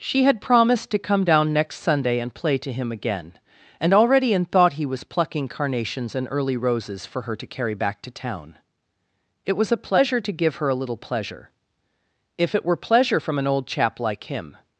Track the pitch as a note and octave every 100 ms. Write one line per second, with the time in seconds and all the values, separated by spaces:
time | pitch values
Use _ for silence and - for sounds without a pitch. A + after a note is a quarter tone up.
0 | - C4 C4+ A#3 - A#3+ A#3 A#3+ - G3+
1 | - G3+ F3+ D#3 D3+ D3+ D#3 - - D3
2 | B2 A#2+ A#2+ - D#3+ C3+ C#3+ B2 A#2+ A2+
3 | A#2 F#2+ D#2+ - _ _ - _ F3 G3
4 | A#3 C4+ B3+ F#3+ F3+ F#3+ F3 C#3+ C#3+ C3
5 | - - D#3+ D3+ C3+ - C#3+ B2+ A2 -
6 | A#2+ C3+ B2+ C#3+ C3+ B2+ B2 A#2+ G#2 G2
7 | - C3 A2+ G#2+ - - A#2 G#2 G2+ -
8 | - - B2+ F#2+ D2+ E2 _ _ _ _
9 | _ _ _ _ - G3 A3 A#3 - A3+
10 | C4+ B3 - D#3+ D#3+ - D3 C3 B2+ A#2
11 | - A#2+ G2+ D#2+ C2 _ _ _ _ _
12 | _ _ _ - E3+ G#3 E3+ E3+ - A#3
13 | C4 F3+ - C#3+ C#3 C#3 C3 - A#2 -
14 | A2+ G#2 - C3 D#2 - _